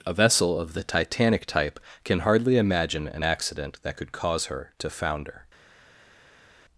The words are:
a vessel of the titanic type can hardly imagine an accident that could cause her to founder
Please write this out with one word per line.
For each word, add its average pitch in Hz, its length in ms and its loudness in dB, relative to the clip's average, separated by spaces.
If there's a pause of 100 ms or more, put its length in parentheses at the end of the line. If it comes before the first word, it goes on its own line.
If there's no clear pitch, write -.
a 87 80 -4
vessel 90 460 4
of 78 180 -6
the 92 80 -4
titanic 107 640 2
type 73 320 -2 (280)
can 92 140 2
hardly 110 360 4
imagine 85 540 2
an 78 160 -4
accident 78 580 -4
that - 160 -6
could - 160 -10
cause 82 360 -2
her 67 300 -10
to - 140 -6
founder 76 540 -6 (1300)